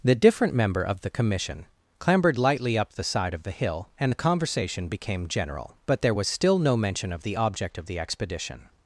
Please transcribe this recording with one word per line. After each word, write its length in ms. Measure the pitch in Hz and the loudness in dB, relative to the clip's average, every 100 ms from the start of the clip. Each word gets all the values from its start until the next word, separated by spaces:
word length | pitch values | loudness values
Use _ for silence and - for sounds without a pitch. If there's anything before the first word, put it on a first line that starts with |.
The 120 | 127 | 4
different 400 | 120 214 - 214 | 6 6 6 0
member 260 | 123 107 92 | 2 2 0
of 200 | 90 98 | -2 -4
the 100 | 98 | -4
commission 560 | - 113 95 - 73 - _ _ _ | 0 0 0 -4 -10 -14 _ _ _
clambered 360 | - 185 175 | 2 4 4
lightly 400 | 120 127 139 123 | 4 2 2 0
up 180 | 113 104 | 0 0
the 100 | - | -4
side 320 | - 107 92 | -4 -2 -2
of 80 | 85 | -4
the 80 | 95 | -8
hill, 380 | - 107 80 - - | -4 -4 -4 -10 -4
and 120 | 135 | -2
the 60 | |
conversation 720 | 120 160 175 160 - 92 - 87 | 0 0 0 -2 -4 -4 -6 -6
became 400 | 104 - 92 87 | -6 -4 -4 -2
general, 500 | - 76 71 - - - | -4 -4 -6 -10 -10 -2
but 160 | 135 | 0
there 120 | 123 | 2
was 160 | 104 98 | 0 -2
still 300 | - 180 190 | 0 2 4
no 180 | 147 120 | 4 2
mention 340 | 104 92 95 | 0 -2 -6
of 120 | 85 | -6
the 120 | 107 | -4
object 440 | 101 113 98 92 - | 0 -2 -2 -6 -6
of 80 | 80 | -8
the 120 | 85 | -6
expedition. 720 | 82 - 95 87 - 64 - _ | -6 -6 -6 -6 -8 -12 -18 _